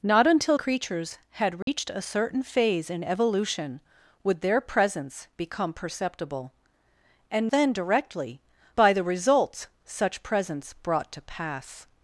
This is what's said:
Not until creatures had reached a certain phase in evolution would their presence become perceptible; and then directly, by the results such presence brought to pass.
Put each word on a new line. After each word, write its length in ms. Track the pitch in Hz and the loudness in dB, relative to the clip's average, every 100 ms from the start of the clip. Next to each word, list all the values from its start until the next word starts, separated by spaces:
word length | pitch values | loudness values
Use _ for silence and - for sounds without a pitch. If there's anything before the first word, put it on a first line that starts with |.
Not 220 | 202 214 | 4 4
until 320 | 262 330 - | 6 6 4
creatures 600 | 294 - 254 - 175 165 - _ | 2 2 -2 -2 -6 -6 -12 _
had 280 | - 202 175 | -2 -2 -2
reached 300 | 196 285 - | -4 -4 -6
a 120 | 196 | -8
certain 420 | - 208 226 262 | -4 -2 -2 -2
phase 460 | 262 254 226 175 160 | -2 2 2 0 -2
in 140 | 175 | -6
evolution 800 | 175 185 233 196 208 - 151 127 _ _ _ _ | -4 0 2 2 -2 -4 -6 -10 _ _ _ _
would 180 | 196 175 | -2 0
their 200 | 185 233 | 2 0
presence 640 | - 226 202 175 139 - - - | 2 2 2 0 -10 -14 -18 -10
become 360 | 170 - 175 | -8 -4 -6
perceptible; 800 | 160 170 - 180 - 151 139 127 _ _ _ _ _ _ _ _ | -4 -10 -6 -6 -6 -8 -6 -8 _ _ _ _ _ _ _ _
and 180 | 220 220 | -2 2
then 240 | 277 285 | 2 2
directly, 680 | 196 175 233 - 175 127 127 _ _ _ | 0 2 0 0 -8 -8 -10 _ _ _
by 180 | - 208 | 6 6
the 100 | 190 | 6
results 640 | 175 180 190 285 180 - - _ | 0 0 4 4 4 -4 -18 _
such 400 | - - 190 - | -18 -2 -2 -2
presence 500 | - 208 180 147 - | -2 -2 0 -6 -10
brought 380 | - - 160 - | -10 -2 -2 -2
to 100 | - | -14
pass. 640 | - - 160 135 - - - _ | -14 -8 -8 -8 -12 -20 -20 _